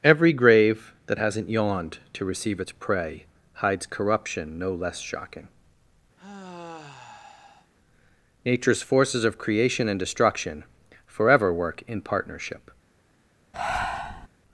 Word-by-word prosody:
Every 160 +3 +8
grave 110 -3 +6
that - - -3
hasn't 110 0 -2
yawned 100 -7 -2
to 100 - -6
receive 95 +2 -4
its 95 - -7
prey - - -4 0.3
hides - - -1
corruption 100 -6 -3
no 95 +2 -4
less 85 -1 -6
shocking. - - -10 3.0
Nature's 125 -3 +2
forces 135 -3 +2
of 115 - +1
creation 120 +2 +1
and 100 - -1
destruction 75 -4 0 0.4
forever 90 - +5
work 85 -1 -5
in - - -7
partnership. - - -7
110 Hz, 100 wpm, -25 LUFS, 95-120 Hz, 3.0 s, Every